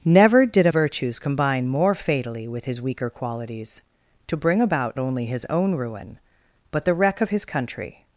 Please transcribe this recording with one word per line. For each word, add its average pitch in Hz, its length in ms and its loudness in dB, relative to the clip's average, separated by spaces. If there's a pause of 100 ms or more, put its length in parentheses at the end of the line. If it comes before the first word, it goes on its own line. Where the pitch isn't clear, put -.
Never 214 420 8
did 190 180 4
a 170 60 4
virtues 156 520 0
combine 139 500 -2
more 160 280 0
fatally 117 520 -4
with 117 180 -8
his 123 140 -6
weaker 123 300 -4
qualities 117 720 -8 (460)
to 165 100 -2
bring 170 240 2
about 143 380 0
only 131 280 -2
his 120 220 -4
own 185 280 0
ruin, 117 420 -8 (540)
but 151 140 -2
the 175 80 4
wreck 190 260 2
of 220 100 0
his 208 140 -2
country. - 580 -6 (140)